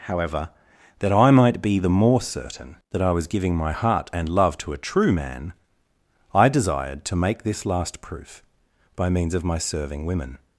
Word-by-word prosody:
However, 85 -4 -4 0.5
that 100 0 0
I 115 +6 +7
might 125 -3 +6
be 105 -2 +1
the 95 -1 0
more 115 +7 +4
certain - - -10
that - - -3
I 90 -1 +2
was 85 -2 -2
giving 95 -4 -2
my 80 -1 -2
heart 115 +7 -1
and 85 -2 -4
love 90 +1 +2
to - - -8
a - - -9
true - - +1
man, 70 +2 -6 0.8
I - - +8
desired 70 +1 -2
to 95 - -3
make 90 +6 -1
this 105 -1 -5
last 90 -4 -3
proof - - -15 0.5
by 90 - -2
means 90 -1 -1
of 90 - -2
my 85 -2 -2
serving 75 -2 -5
women. 70 -7 -6
90 Hz, 185 wpm, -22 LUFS, 80-100 Hz, 0.8 s, I